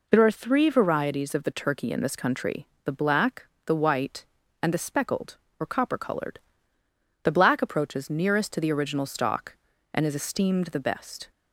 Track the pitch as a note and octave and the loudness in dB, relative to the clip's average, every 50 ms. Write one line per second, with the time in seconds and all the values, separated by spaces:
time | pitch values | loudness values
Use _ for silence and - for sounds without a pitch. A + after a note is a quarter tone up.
0 | _ _ - A3 A3+ A3 G#3 - - A#3 C4 C#4+ D#4 D#4 C4+ C4 G3+ E3+ D#3+ D3+ | _ _ 6 8 8 6 4 0 -2 0 2 4 4 4 4 4 4 4 2 2
1 | C#3+ D3 C#3 C#3 C#3+ C#3+ - D3 C#3+ C#3 - - - C#3+ C#3+ - - A#2 - B1 | 0 0 -2 -2 -4 -4 -4 -4 -4 -4 -6 -2 -2 -2 -2 -2 -4 -4 -2 -2
2 | - - - - - B2+ C3+ - - - - - - _ _ _ _ - C#3 - | -2 -4 -4 -2 -2 -2 -2 -2 -4 -4 -4 -4 -12 _ _ _ _ -8 -4 0
3 | D3+ D3 C#3+ D3 G3+ C4 _ - - _ _ _ _ - D#3+ D#3 D3+ D#3 C#3+ C3 | 0 2 4 4 2 0 _ -6 -20 _ _ _ _ -2 0 2 2 2 2 0
4 | C#3 - - - - _ _ _ _ _ _ _ - E3+ E3 E3+ - - _ D4 | -2 -6 -8 -14 -18 _ _ _ _ _ _ _ -2 -2 0 -2 -4 -2 _ -2
5 | B3+ - - - - - - _ _ _ _ _ D#3+ _ - - B3 - - - | 0 0 -4 -4 -4 -12 -18 _ _ _ _ _ -8 _ -2 -2 -2 -2 -4 -6
6 | - - - - - - _ - _ _ _ _ _ _ _ _ _ _ _ _ | -4 -6 -6 -6 -6 -8 _ -14 _ _ _ _ _ _ _ _ _ _ _ _
7 | _ _ _ _ _ E3 D3+ F3 F3+ A3 D4 - C4 - - D#3 D3 - - C#3 | _ _ _ _ _ 0 4 6 6 6 6 2 -2 -2 -2 -4 -4 -2 -6 -8
8 | C#3 - D3+ D#3 F3 G3+ G3+ G#3 G3+ - - E3+ D#3+ D#3 D3+ C#3+ D3 C#3 C#3+ C#3+ | -6 -4 -2 -2 0 2 2 0 -2 -2 -4 -2 0 0 0 0 -2 -2 -2 -4
9 | C#3 C3+ - - A#2+ A2 - - _ - - _ _ _ _ _ _ _ - - | -4 -4 -4 -2 -2 -2 -2 -4 _ -12 -20 _ _ _ _ _ _ _ -2 0
10 | D#3 D3+ C#3+ C#3+ - - - - G3 F#3+ F#3 F#3 F3+ - - D3 C3 A#2 - - | 0 0 -2 -4 -6 -4 -2 0 0 2 2 0 -2 -2 -4 -4 -2 -2 -4 -4
11 | - - - - - - _ _ _ _ | -10 -18 -16 -16 -18 -20 _ _ _ _